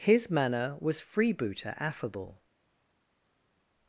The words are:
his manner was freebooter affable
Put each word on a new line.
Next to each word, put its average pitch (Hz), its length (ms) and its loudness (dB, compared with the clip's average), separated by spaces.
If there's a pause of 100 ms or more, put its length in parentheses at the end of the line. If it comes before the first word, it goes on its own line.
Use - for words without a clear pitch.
his 233 280 6
manner 131 480 0
was 151 200 -2
freebooter 139 760 -2
affable 104 640 -8 (1500)